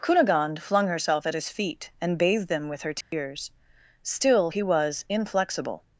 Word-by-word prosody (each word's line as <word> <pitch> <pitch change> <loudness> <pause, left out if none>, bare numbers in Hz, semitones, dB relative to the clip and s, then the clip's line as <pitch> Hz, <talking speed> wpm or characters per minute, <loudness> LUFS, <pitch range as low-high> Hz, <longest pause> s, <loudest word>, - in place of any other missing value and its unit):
Cunegonde 155 - +4
flung 200 +3 +2
herself 160 -3 0
at 160 - 0
his 160 -1 -4
feet, 195 -8 -5
and 170 0 -1
bathed 190 +2 +3
them 150 -3 -2
with 145 +1 -8
her 155 -1 -3
tears; 140 -2 -6 0.5
still 230 -11 +3
he 200 +5 -2
was 155 -6 +1
inflexible. 200 -2 -2
170 Hz, 160 wpm, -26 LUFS, 155-200 Hz, 0.5 s, Cunegonde